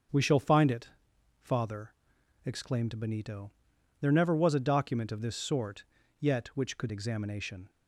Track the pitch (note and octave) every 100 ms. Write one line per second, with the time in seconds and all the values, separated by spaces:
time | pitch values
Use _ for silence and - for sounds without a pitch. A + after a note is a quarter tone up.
0 | _ C#3+ - C#3+ - D3+ D3 A#2 - _
1 | _ _ _ _ - B2+ A2+ G#2 G#2+ _
2 | _ _ _ _ C3+ - - B2 A2+ A2
3 | A2+ A2 G#2+ G2+ G2+ _ _ _ _ _
4 | C#3+ D3+ F3 D#3 E3+ D3 B2+ C#3+ C3+ A#2+
5 | A2 G#2+ A#2 - - C#3+ G#2+ G2+ - _
6 | _ _ D3 B2+ - - C3 - A#2+ G2+
7 | A2 A2 G#2 G#2 - F#2+ G2 _